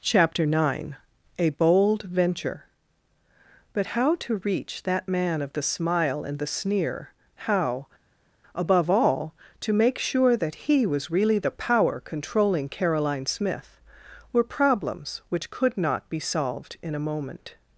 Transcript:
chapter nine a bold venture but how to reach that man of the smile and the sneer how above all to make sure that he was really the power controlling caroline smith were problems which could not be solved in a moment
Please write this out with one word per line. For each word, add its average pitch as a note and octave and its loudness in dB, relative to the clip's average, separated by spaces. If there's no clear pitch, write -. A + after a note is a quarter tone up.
chapter E3 2
nine D3 0
a E3 2
bold G3 2
venture F3+ -2
but G3 0
how C4 0
to A3+ -2
reach F#3+ -4
that F#3 -2
man F3+ 0
of C#3 -6
the C#3 -4
smile E3 -2
and C#3+ -6
the D3 -4
sneer F#3 -4
how C#3+ -2
above F3 2
all D#3+ 2
to A3 -2
make A3+ 4
sure B3+ 2
that D#3 -2
he C#4 2
was D3 -2
really G#3 2
the D#3 0
power F#3+ 0
controlling E3 0
caroline D3 0
smith - -4
were A#3+ 4
problems F3+ -2
which F3 -4
could - 0
not D#3 -2
be D#3 -4
solved C#3 -4
in D#3+ -6
a D3 -4
moment D3+ -6